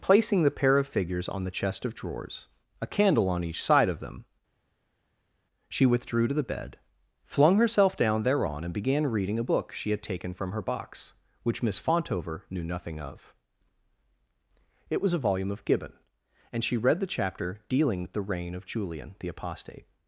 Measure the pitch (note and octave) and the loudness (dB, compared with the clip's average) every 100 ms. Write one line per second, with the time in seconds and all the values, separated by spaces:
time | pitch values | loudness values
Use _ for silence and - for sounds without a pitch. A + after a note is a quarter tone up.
0 | - G#3 A3 F#3+ D3 - C3+ C#3 C3+ G#2 | 6 6 6 4 2 2 2 2 2 -2
1 | F2 F2+ F2+ F#2+ F#2 - G2 - A#2+ - | 0 -2 -2 -4 -4 -2 -2 -2 -6 -6
2 | F2 A#1+ - - - _ _ _ - - | -8 -8 -8 -14 -16 _ _ _ -6 0
3 | G#3 B2+ F#2+ F2 E2+ E2 - D3 G#2 E2+ | 2 4 2 0 -2 -4 2 4 4 0
4 | B1+ A1+ - _ _ _ _ _ _ _ | -8 -10 -16 _ _ _ _ _ _ _
5 | _ _ _ _ _ _ _ - C3 A#2+ | _ _ _ _ _ _ _ 2 4 4
6 | - A#2 A#2 C#3+ B2+ C#2 B1 - _ _ | 0 0 0 -2 -4 -6 -8 -14 _ _
7 | _ _ _ - D3+ G3+ A3+ - F#3+ - | _ _ _ 4 6 6 4 4 2 4
8 | A2+ A2 A2+ C#3+ F2+ D2 E2+ F2 A#2 C#3+ | 2 2 2 2 0 -2 -4 -2 0 0
9 | D3+ A2 F#2+ A2 B2 D3 - - G#2+ G#2 | 2 0 0 -2 0 0 -2 -8 -4 -2
10 | - F#2 F#2 F2+ F#2+ G#2 G2 B2 - - | -2 -6 -4 -4 -4 -2 -4 -6 -8 -14
11 | - _ _ _ A#2+ A#2 A#2 G2 - E3+ | -14 _ _ _ -4 0 0 0 2 0
12 | - F#2+ E2 D#2+ _ F2+ E2 F2+ F2 D#2 | 0 -4 -4 -8 _ -6 -4 -4 -6 -6
13 | C#2 - - _ _ _ _ _ _ _ | -8 -10 -20 _ _ _ _ _ _ _
14 | _ _ _ _ _ _ _ _ _ D#3 | _ _ _ _ _ _ _ _ _ 0
15 | F#3 E3 A#2 F#2+ G2 G2+ - B2 D#2+ - | 2 2 2 0 -2 -4 0 0 0 -16
16 | _ _ _ _ _ A#2 - A#2 B2 E3+ | _ _ _ _ _ -4 -2 2 2 2
17 | G3 - G2 - F2+ G#2 _ C3 D3+ F#2 | -2 -2 -2 -2 -6 -6 _ 2 2 0
18 | F2+ G#2+ G2 F2+ F2 F2+ - A2+ F#2+ D#2+ | -2 -6 -4 -4 -4 -8 -6 -6 -4 -6
19 | D#2 F#2+ F2+ - F2+ E2 - E2 _ _ | -10 -8 -8 -6 -8 -8 -12 -16 _ _